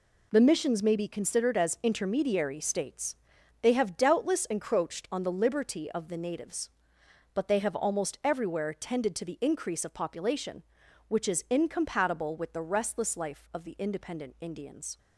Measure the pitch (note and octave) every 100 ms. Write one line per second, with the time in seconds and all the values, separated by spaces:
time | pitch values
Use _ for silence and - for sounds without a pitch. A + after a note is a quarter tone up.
0 | _ _ _ A3 B3+ D#4+ D4+ G#3+ G#3+ G#3+
1 | G#3 - F#3+ A#3 A#3+ G#3+ E3+ - A#3 G#3+
2 | F#3+ B3 C#4 F#3 C#3+ D3+ - F#3 C3 -
3 | - - _ _ _ _ A#3 B3 A3+ E3+
4 | C4 E4 E4+ F#4 - G#3+ - G#3 E3+ -
5 | - F#3 F#3 F3+ A#3 C#4+ C4 E3 D#3 F3
6 | D#3+ E3+ E3+ E3+ - - - _ _ _
7 | _ _ _ - - G3+ G#3 - G#3 G3+
8 | F#3+ - C#4+ C4+ G#3 E3 D3+ D#3 - B3+
9 | G#3+ E3+ F3 - C4+ D#4+ - E3+ D#3+ -
10 | E3 E3 G3 C#4+ - - - _ - _
11 | _ A3 - E3 - C4 D#4+ - D#4 G#3+
12 | F3+ E3 D3+ D#3+ E3 E3 D#3+ G3+ A3+ -
13 | A3 F3 D#3 C#3 - E3+ E3+ - G3+ G3
14 | - E3 C3+ - E3+ D3+ C#3 C3+ - -
15 | _